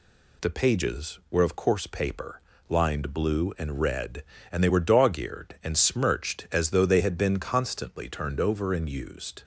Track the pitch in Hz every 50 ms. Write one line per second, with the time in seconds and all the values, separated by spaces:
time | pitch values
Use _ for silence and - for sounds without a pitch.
0 | _ _ _ _ _ _ _ - - 85 - - 131 131 113 90 - 58 58 71
1 | 76 - - - _ _ - 90 87 82 - - - 123 107 101 - - - -
2 | 76 67 - - - - - - _ _ _ _ _ _ 80 85 82 78 76 73
3 | 69 71 69 80 80 78 76 78 82 98 - - 82 76 71 71 76 71 65 65
4 | 58 57 60 71 - - - - - - - 87 90 90 90 90 85 95 110 123
5 | 135 117 82 - 58 50 - 80 85 _ - - - 82 80 - - - - 120
6 | 131 110 76 - - - - - - - - 85 82 80 - 92 95 90 95 90
7 | 85 101 87 82 101 98 98 95 - - - 127 127 - - - - - _ -
8 | 62 62 - - 78 73 71 73 85 101 110 101 101 92 92 85 80 73 67 67
9 | - 50 50 50 - - - - -